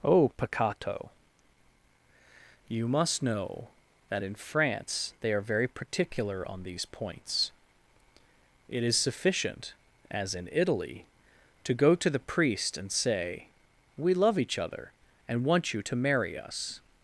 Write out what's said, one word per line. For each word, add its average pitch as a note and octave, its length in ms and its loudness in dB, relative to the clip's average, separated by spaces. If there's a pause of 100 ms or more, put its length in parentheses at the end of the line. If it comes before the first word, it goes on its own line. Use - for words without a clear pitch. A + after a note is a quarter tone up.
"O D#3 260 8
peccato!" - 800 -4 (1600)
"You A2+ 200 -2
must D3+ 340 2
know G#2 480 -2 (400)
that G2+ 140 0
in G2 140 -4
France - 880 0
they A2 120 2
are G#2 80 2
very G#2+ 260 2
particular - 800 -4
on F#2+ 160 -8
these F2+ 220 -8
points; - 680 -4 (1160)
it A#2+ 160 -2
is A#2 140 2
sufficient, - 760 -2 (380)
as G2 240 -4
in F2 180 -8
Italy, A#2+ 540 0 (560)
to C3 100 0
go C#3+ 220 8
to F3 160 0
the C#3 80 -2
priest - 580 0
and G2 140 -8
say, F2+ 580 -2 (480)
'We F3 180 2
love G3 240 4
each - 200 -2
other, - 340 -8 (340)
and A#2+ 180 0
want E3 280 2
you G#2 100 -4
to - 140 -4
marry B2 420 0
us. - 440 -10 (220)